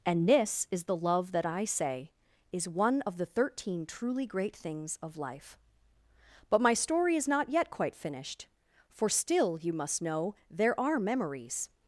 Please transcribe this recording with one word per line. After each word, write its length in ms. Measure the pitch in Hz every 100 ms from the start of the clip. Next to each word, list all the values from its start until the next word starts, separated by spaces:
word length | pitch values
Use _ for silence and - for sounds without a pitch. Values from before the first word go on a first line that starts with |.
And 220 | - 170 170
this 400 | 277 214 - -
is 140 | 185
the 100 | 170
love 360 | 175 175 180 185
that 140 | 175
I 200 | 165 175
say, 460 | 214 - 147 131 139 _ _ _ _
is 160 | 180 175
one 340 | 165 220 269
of 120 | 208 175
the 100 | 175
Thirteen 580 | - 277 - - 175
Truly 420 | 160 - 240 254 262
Great 280 | 190 202
Things 420 | - - 156 156 -
of 140 | 160 156
Life. 420 | 139 139 - - _ _ _ _ _ _ - - -
But 120 | 220
my 120 | 240
story 420 | 233 - 320 349 320
is 120 | 285
not 200 | 285 262
yet 200 | 320 -
quite 260 | - 156
finished 520 | - 160 135 139 - - _ _ _ _ -
for 100 | 214
still, 500 | - - 349 220 165
you 120 | 165
must 300 | 160 151 -
know, 320 | 165 160 180 - _
there 280 | 160 226 -
are 200 | 269 311
Memories. 680 | 196 254 170 135 120 - - _